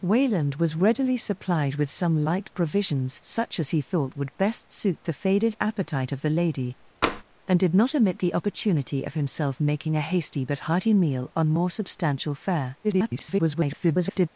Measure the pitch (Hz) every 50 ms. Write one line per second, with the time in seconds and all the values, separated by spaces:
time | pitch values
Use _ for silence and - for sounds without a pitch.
0 | - 170 208 254 277 262 220 170 147 143 139 147 165 160 156 160 180 214 240 -
1 | 269 254 254 233 - - 190 - - - 175 156 147 139 131 143 147 143 - -
2 | 180 170 165 156 151 147 175 190 202 - _ - 175 151 156 202 202 - 147 135
3 | 127 127 - - - - - 233 - - - - 156 - - 156 139 - - 165
4 | 139 131 - 139 139 135 _ - 190 214 226 - - _ - - - 202 165 -
5 | _ - 151 - - 190 190 202 214 226 214 _ 208 214 - - 175 - 151 135
6 | 131 131 143 135 - 151 151 170 175 170 143 135 127 123 123 - - - _ _
7 | - - - - - _ _ _ _ - 185 170 190 170 160 190 226 262 - 294
8 | 226 190 180 - - - - 175 - 208 - - - 214 175 147 135 - 147 135
9 | - 151 - 156 143 139 - - 156 139 135 - 147 147 147 147 - 160 156 156
10 | 147 160 185 180 151 - - 143 131 123 143 143 - - 165 180 - 220 214 196
11 | 180 151 135 127 127 - _ 165 160 156 156 165 175 180 - - 196 - - -
12 | 175 151 139 131 - 156 143 - - 196 180 151 135 127 139 _ - 214 185 190
13 | 214 - 123 - - - - 196 165 160 139 156 156 143 - - - 170 147 180
14 | 170 170 - - 180 165 _